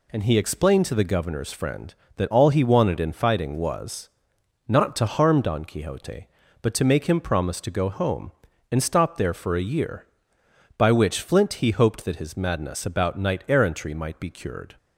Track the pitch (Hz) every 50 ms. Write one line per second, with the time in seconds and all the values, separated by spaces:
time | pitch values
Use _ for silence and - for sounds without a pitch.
0 | _ _ - 113 98 120 117 107 98 - - - 175 190 196 190 180 - 127 107
1 | 101 85 98 87 82 87 78 69 69 - - - - 73 58 50 57 - _ _
2 | _ _ _ - 98 - 110 120 139 156 135 156 131 120 120 120 113 98 85 78
3 | 82 78 78 - - 117 113 90 82 69 73 80 85 80 64 50 53 - - -
4 | - _ _ _ _ _ _ _ _ _ _ _ _ - 107 - 208 - - -
5 | 117 104 - - 151 160 160 143 113 101 78 76 78 - - 76 78 78 67 65
6 | - - 53 - - _ _ _ _ _ _ _ - 117 - - 131 131 135 147
7 | - - 170 170 - - 113 92 90 90 87 - - 95 87 98 92 98 95 -
8 | 180 147 92 58 50 - _ _ _ _ _ _ _ _ - 127 - - - 175
9 | 165 160 - - 98 87 85 - - 98 87 87 92 104 147 165 120 - 87 92
10 | _ _ _ _ _ _ _ _ _ _ _ _ _ _ _ - 113 110 117 117
11 | 107 90 - - - - 170 190 208 202 - - - 113 101 - 120 110 - -
12 | - 98 87 - 80 76 - 95 92 90 85 76 76 69 - - - 98 85 98
13 | 90 85 - 98 95 98 95 92 - - 139 139 113 87 78 - - 80 76 80
14 | 80 78 80 _ - 85 _ - - 67 62 - 50 - - _ _ _ _